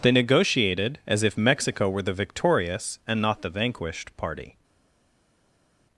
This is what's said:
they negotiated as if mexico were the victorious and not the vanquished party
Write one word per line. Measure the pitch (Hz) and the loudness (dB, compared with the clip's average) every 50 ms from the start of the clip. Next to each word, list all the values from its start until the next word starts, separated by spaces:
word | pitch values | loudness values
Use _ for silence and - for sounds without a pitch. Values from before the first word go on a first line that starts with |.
they | - 123 | 6 6
negotiated | 123 127 120 117 131 160 196 - - 135 110 95 90 92 98 120 147 - _ | 6 6 4 4 4 4 4 2 2 2 0 0 0 -2 -4 -6 -6 -10 _
as | - 104 107 | -2 0 2
if | 110 104 - | 2 0 0
mexico | - 107 123 143 - - 135 - - 104 | 2 2 2 2 2 0 -6 -2 0 -2
were | 98 95 98 | 0 0 -2
the | 92 101 92 | -2 -4 -2
victorious | 92 101 - _ - - 175 165 117 87 85 90 - - - - _ _ | -4 -6 -6 _ -2 2 2 2 2 0 -2 -6 -6 -8 -10 -12 _ _
and | - 113 110 | -4 -2 0
not | 107 110 107 - - | 0 -2 -2 -2 -6
the | 90 | -8
vanquished | 82 101 113 123 113 - 123 80 80 - - - _ | -4 -2 -4 -4 -4 -6 -8 -8 -8 -10 -14 -14 _
party | - - 85 76 - 62 - _ _ _ _ _ _ _ _ _ _ _ _ _ _ _ _ _ _ _ _ _ _ _ _ _ _ _ _ _ | -8 -8 -8 -8 -10 -12 -16 _ _ _ _ _ _ _ _ _ _ _ _ _ _ _ _ _ _ _ _ _ _ _ _ _ _ _ _ _